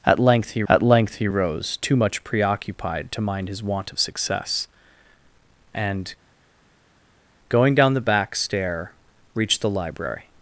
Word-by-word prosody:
At - - +5
length 120 -3 +4
he 110 - -2
at - - +6
length 115 -3 +5
he 110 - -2
rose, 90 -5 -2
too 140 - +1
much 110 -4 0
preoccupied 105 -2 -3
to 110 - -4
mind 95 -3 -4
his 100 +2 -9
want 100 -1 -5
of - - -6
success; - - -1 1.1
and, 100 -3 -4 1.4
going 125 +3 +4
down 135 -2 +6
the 130 - -1
back 105 -3 +1
stair, 90 -5 -3 0.4
reached 110 -1 +1
the 110 - 0
library. 90 -6 -6
105 Hz, 145 wpm, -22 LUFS, 95-115 Hz, 1.4 s, at